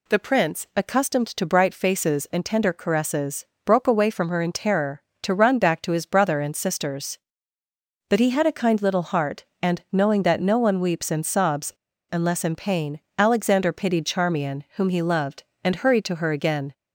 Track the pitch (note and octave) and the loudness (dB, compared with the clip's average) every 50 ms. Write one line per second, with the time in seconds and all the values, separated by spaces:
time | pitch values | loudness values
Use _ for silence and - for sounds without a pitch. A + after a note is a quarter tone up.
0 | _ _ A3 G3+ - - C4+ B3+ F3+ D3+ F3 - - _ _ G#3 F#3 - - B3+ | _ _ 0 0 0 0 0 2 2 0 -2 -8 -14 _ _ -4 -4 0 -2 -2
1 | C#4 - - B3+ A#3 - - - F#3+ D#3 - F3+ F#3 F#3 - - - F#3 F#3+ F#3 | 0 0 -2 -2 -2 -2 -4 -6 -2 2 4 4 4 4 0 -2 -2 -2 0 0
2 | - F#3+ F3 D3 - - - F3 E3 - - A3 G#3 F#3+ E3+ - - F3 D#3+ D#3 | 0 0 0 0 -4 -4 -6 -6 -4 -2 -2 0 0 0 -2 -2 -4 -2 -2 -2
3 | D#3 - - D3+ C#3+ C#3 C#3+ - - _ _ _ _ - G#3+ B3 _ C4 A#3 G#3+ | -2 -2 -2 -4 -4 -4 -6 -10 -14 _ _ _ _ 4 4 4 _ 2 2 2
4 | G#3 A3 - - F3+ E3 F3 E3+ E3+ E3 F3 - - G#3+ G3+ E3+ D3 C#3 C#3+ - | 2 0 0 -2 -4 -2 0 -2 -2 -2 -4 -4 -2 0 0 0 0 -2 -6 -10
5 | _ _ _ _ - - F#3+ F#3 G#3+ A#3+ C4+ A#3+ G#3 E3+ E3 - - - E3+ E3+ | _ _ _ _ -4 -4 2 4 4 4 4 4 2 2 0 0 -2 -2 -2 -2
6 | - _ - G3 G3+ F#3 D3+ D3 D3 D3 D3+ - - F#3+ F3+ - - D3 C#3 C#3 | -2 _ 2 2 4 4 0 -2 -2 -4 -6 -4 -4 -4 -4 -4 -6 -6 -6 -6
7 | - - - _ _ _ _ _ _ _ _ _ _ _ _ _ _ _ _ _ | -10 -10 -12 _ _ _ _ _ _ _ _ _ _ _ _ _ _ _ _ _
8 | _ _ G3+ G3+ A#3+ B3+ B3 C#4+ D#4+ D#4+ D4+ - - A#3 A3+ G#3 G3+ G3 F#3+ F3+ | _ _ 2 2 4 2 2 2 0 0 0 2 2 2 2 2 2 2 0 0
9 | E3 - - F3 D3+ C#3+ - - - _ _ _ - F3 F3 F3 _ _ - F#3+ | -2 0 -2 -2 -2 -2 -6 -10 -16 _ _ _ -2 -2 -2 -2 _ _ 0 2
10 | G3 G#3+ G#3+ G3+ F3+ F3 E3 - F3+ F#3+ G#3+ B3 A#3+ G#3+ G3 F#3 F3+ F3+ E3+ - | 2 4 2 2 2 2 0 2 2 0 2 2 2 2 0 0 0 -2 -2 -4
11 | - - E3 D#3 D#3 - - G3+ F#3+ E3 D3 D3 - - _ _ _ _ _ _ | -4 -4 -4 -4 -4 -2 0 0 0 0 0 -2 -6 -10 _ _ _ _ _ _
12 | _ _ F3 E3+ E3+ F3 F3 - - E3 E3 - - G3+ F#3+ E3+ D3+ D3 D3 D#3 | _ _ -4 -2 0 0 -2 -2 -2 -4 -4 -4 -4 -2 -2 -2 -2 -4 -8 -12
13 | _ _ _ - G3+ A3 A#3+ A3+ - - G3 F#3+ F#3 F3 E3 - - F#3 F3+ E3 | _ _ _ 0 2 2 2 2 2 2 2 2 2 0 -2 -2 -2 0 0 0
14 | D3+ - - F#3+ F3 F3 E3+ D3 C#3 C#3 C#3 C#3+ C#3+ _ _ - F#3+ F#3+ F3+ F3 | -2 -2 -2 0 0 0 0 -2 -2 -4 -6 -8 -10 _ _ -2 -2 0 0 0
15 | E3 E3+ F3 D#3+ C#3+ C#3 - - _ _ _ _ - F3+ F3+ - - C4 B3+ A3+ | 0 0 0 0 -2 -4 -8 -12 _ _ _ _ -4 -4 -2 0 2 2 2 2
16 | - - F3+ D#3 E3+ D#3 D3+ C#3+ - D#3+ D3+ D3 C#3 C#3+ - _ _ _ | 2 -2 -6 -2 -2 -2 -2 0 0 -2 -2 -2 -6 -8 -12 _ _ _